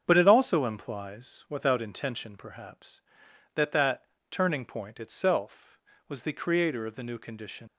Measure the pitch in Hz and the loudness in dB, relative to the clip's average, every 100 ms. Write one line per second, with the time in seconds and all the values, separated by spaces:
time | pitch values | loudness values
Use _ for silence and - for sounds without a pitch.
0 | - 170 180 233 254 160 123 107 - 104 | 6 8 10 8 6 2 0 -4 -8 -8
1 | 101 107 127 - - 143 139 123 110 95 | -8 -12 -14 -16 -10 -2 2 2 -2 -6
2 | 139 120 110 104 107 101 98 - - - | -6 -6 -12 -14 -16 -14 -16 -16 -20 -20
3 | _ _ - - _ - 151 156 139 123 | _ _ -20 -20 _ -2 0 2 2 0
4 | _ _ _ - 185 147 120 117 101 113 | _ _ _ -2 0 0 -6 -10 -10 -12
5 | 110 - 190 147 104 - - _ _ _ | -6 0 2 2 -2 -16 -20 _ _ _
6 | _ 139 156 143 - 170 170 123 110 107 | _ -6 -6 -6 -2 0 0 -2 -8 -8
7 | 120 120 - 110 107 - 113 | -10 -10 -10 -12 -12 -14 -16